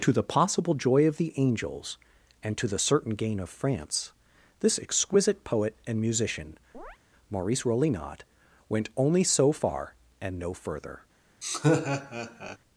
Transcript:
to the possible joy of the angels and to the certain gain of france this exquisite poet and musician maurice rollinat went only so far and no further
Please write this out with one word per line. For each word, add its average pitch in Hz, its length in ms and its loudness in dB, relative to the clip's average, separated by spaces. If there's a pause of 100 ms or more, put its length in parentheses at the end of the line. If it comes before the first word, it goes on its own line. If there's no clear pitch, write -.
to - 100 4
the 113 120 2
possible 170 500 2
joy 139 340 4
of 151 100 0
the 165 200 -2
angels 113 600 -2 (420)
and 107 160 -4
to 123 100 -2
the 101 120 -2
certain - 340 2
gain 107 260 -2
of 90 120 -8
france - 640 -4 (460)
this - 200 2
exquisite - 640 0
poet 107 420 -2
and 113 160 -2
musician 110 560 -2 (720)
maurice 101 340 -2
rollinat 113 600 0 (440)
went 110 300 -2
only 160 260 4
so 147 300 4
far 71 440 -2 (220)
and 92 200 -6
no 87 160 -4
further - 480 -8 (1700)